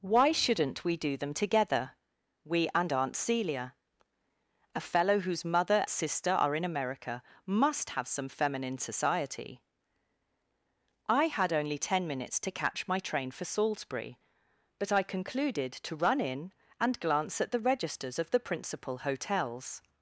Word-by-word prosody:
Why 235 +9 +6
shouldn't 220 - +2
we 170 -1 +1
do 150 -3 -1
them 145 +1 -5
together 210 +7 +2 0.5
we 165 +1 +2
and 175 -1 +2
Aunt 130 -1 +1
Celia? 150 - -1 1.0
A - - -3
fellow 190 +4 +4
whose 180 -3 -3
mother 175 +5 +4
sister 170 +3 0
are 145 -5 +3
in 170 +3 -1
America 130 -5 -4 0.2
must 280 +10 +2
have - - -2
some 140 -1 -3
feminine 135 -2 -2
society! - - -2 1.5
I 285 +9 +5
had 185 - +1
only 150 -1 0
ten 185 +3 +1
minutes 135 -5 -2
to 190 - -3
catch 185 - -2
my 185 +1 0
train 130 -8 -3
for 180 +6 -8
Salisbury, 215 +2 -2 0.6
but 200 0 -3
I 200 -1 +5
concluded 195 - -2
to 160 - -7
run 170 +3 +3
in 140 +8 -4 0.3
and 240 +1 +2
glance 155 -2 +1
at - - -1
the 245 - +1
registers 165 - -1
of 165 - -2
the 245 - +4
principal 140 - -5
hotels. 135 - -3
170 Hz, 145 wpm, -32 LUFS, 140-205 Hz, 1.5 s, Why